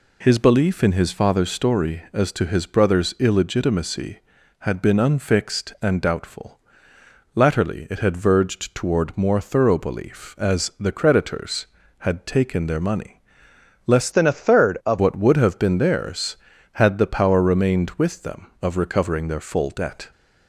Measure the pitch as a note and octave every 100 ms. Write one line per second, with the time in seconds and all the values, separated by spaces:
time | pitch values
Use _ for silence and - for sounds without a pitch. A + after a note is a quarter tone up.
0 | _ _ C3 A#2+ C3 A#2+ E3 - G#2+ F#2
1 | F2 - G2+ F#2+ F2+ - B2 A#2 D#2+ D#2+
2 | - G#2 F#2+ - E2+ F2+ - A2 G#2 F#2
3 | F2 - A#2+ G2+ E2+ B2 C3+ F#2+ E2 -
4 | - - _ _ _ _ - F#2 G#2 G2+
5 | B2+ C#3+ - G#2 - - - - G#2 F#2
6 | E2+ E2 - - - _ _ _ _ _
7 | - _ _ A2+ C3+ B2 E2+ - - F#2+
8 | G#2 F2 G2+ F#2+ F#2 - - - F#2 E2+
9 | D#2+ - G2 G2+ - C3+ B2+ E2+ D2 A#1
10 | - - - - G2+ F#2 - _ G2 -
11 | D#3+ B2 - - - - - _ _ _
12 | G2 F2 - C3+ C3 F#2 D#2+ D#2+ F#2 G#2+
13 | - _ _ _ _ _ _ _ - A#2+
14 | - F3+ D#3+ - - A#3 A#2 E2+ - G#2
15 | F#2+ F#2 G#2+ D3+ A2 - G2+ F2+ D#3+ C#3
16 | - - - - _ _ _ - G#2+ G2+
17 | G#2 - G2 F#2 F#2 F#2 F#2+ F#2 F2 -
18 | E3+ - - - - _ F2+ F2+ F2 G2+
19 | F2 D#2+ D#2+ D#2 - F2+ C#2+ - D#2 -
20 | - _ _ _